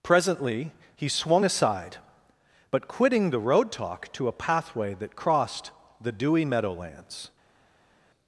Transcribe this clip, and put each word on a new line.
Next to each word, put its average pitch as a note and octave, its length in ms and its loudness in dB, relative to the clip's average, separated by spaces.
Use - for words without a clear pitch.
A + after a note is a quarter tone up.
Presently D#3+ 680 2
he D3+ 120 -4
swung E3+ 380 4
aside, G2+ 540 0
but - 160 -2
quitting A#3 440 2
the B2 80 0
road D#3 340 2
talk F#2 420 -8
to C3 160 -2
a A2+ 40 -2
pathway A#2 640 -2
that G2 220 -10
crossed D3 540 -2
the A#2 120 -4
dewy D3 320 0
meadowlands. F#2 840 -4